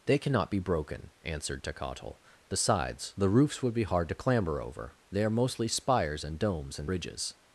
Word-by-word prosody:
"They 140 Hz, -, +6 dB
cannot 140 Hz, -3 st, +1 dB
be 100 Hz, -, +1 dB
broken," 90 Hz, -5 st, -3 dB
answered -, -, -5 dB
Techotl. -, -, -8 dB, 0.3 s
"Besides, -, -, +1 dB
the 100 Hz, 0 st, +3 dB
roofs 135 Hz, +8 st, +5 dB
would 125 Hz, -3 st, +1 dB
be 115 Hz, 0 st, +2 dB
hard 90 Hz, -4 st, +1 dB
to -, -, -3 dB
clamber 110 Hz, -, +1 dB
over. -, -, -11 dB
They 100 Hz, +2 st, +1 dB
are 110 Hz, -, +3 dB
mostly 115 Hz, 0 st, +1 dB
spires 110 Hz, -, +2 dB
and 75 Hz, +1 st, -8 dB
domes 75 Hz, -10 st, -2 dB
and 75 Hz, -, -6 dB
ridges." 90 Hz, -3 st, -3 dB
100 Hz, 185 wpm, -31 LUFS, 80-120 Hz, 0.3 s, They